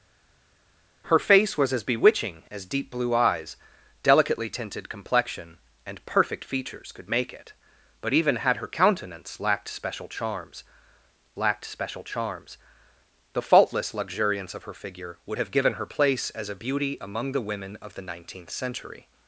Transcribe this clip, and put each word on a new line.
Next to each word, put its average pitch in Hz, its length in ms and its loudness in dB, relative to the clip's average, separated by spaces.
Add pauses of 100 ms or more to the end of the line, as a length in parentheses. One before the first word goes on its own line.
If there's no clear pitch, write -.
(1040)
Her 165 140 6
face 202 360 6
was 135 160 4
as 123 120 0
bewitching 113 640 2
as 101 160 -10
deep 139 240 -4
blue 123 240 -2
eyes, 101 440 2 (440)
delicately 139 480 4
tinted 104 400 -8
complexion, 95 720 -2 (260)
and 101 220 -10
perfect - 360 0
features - 480 -8
could 92 160 -14
make 120 240 0
it, - 220 -18 (480)
but 113 140 0
even 151 220 2
had 123 200 2
her 101 100 -8
countenance 101 720 -2
lacked 101 300 0
special - 380 -8
charms - 560 -6 (720)
lacked 104 300 0
special 92 360 -8
charms, 107 540 -6 (760)
the 123 80 0
faultless 170 520 6
luxuriance 101 600 -2
of 98 100 -12
her 101 80 -12
figure 90 540 -12
would 107 120 -4
have 104 120 -2
given 127 240 2
her 110 140 -6
place 139 440 2
as 110 180 -6
a 101 60 -4
beauty 139 460 -4
among 110 300 -4
the 127 100 0
women 101 400 -6
of 104 140 -14
the 98 60 -8
nineteenth 87 500 -12
century. 85 560 -8 (200)